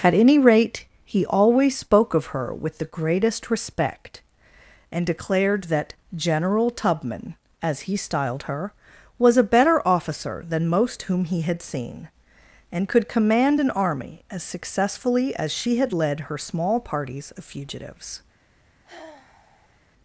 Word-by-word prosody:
At 180 -2 +6
any 255 +9 +8
rate, 230 -4 +5 0.2
he 195 -3 -1
always 255 +6 +4
spoke 215 -5 +3
of 160 -1 +1
her 130 -4 -6
with 155 0 -7
the 160 - -5
greatest 180 +9 -1
respect, 225 -2 -4 0.7
and 170 +1 -3
declared 195 +3 0
that' 155 -3 -3 0.2
General 180 +8 +1
Tubman,' 165 - -4 0.3
as 150 -4 -3
he 195 +6 -4
styled 140 -6 -4
her, 155 +9 -6 0.5
was 245 0 +6
a 245 -4 +4
better 285 +6 +5
officer 170 -2 -2
than 165 0 -1
most 220 +8 0
whom 185 -1 -1
he 170 -1 -3
had 170 +1 -3
seen, 130 -6 -9 0.6
and 185 +3 -3
could 235 -1 +2
command 240 +6 +3
an 275 -2 +1
army 170 -5 -3
as 185 -5 -8
successfully 245 +8 -2
as 155 - -4
she 240 +9 -1
had 260 -8 0
led 155 -2 -1
her 150 0 -8
small 200 - -2
parties 145 - -7
of 185 - -17
fugitives. 140 +1 -12
185 Hz, 140 wpm, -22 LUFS, 160-230 Hz, 0.7 s, any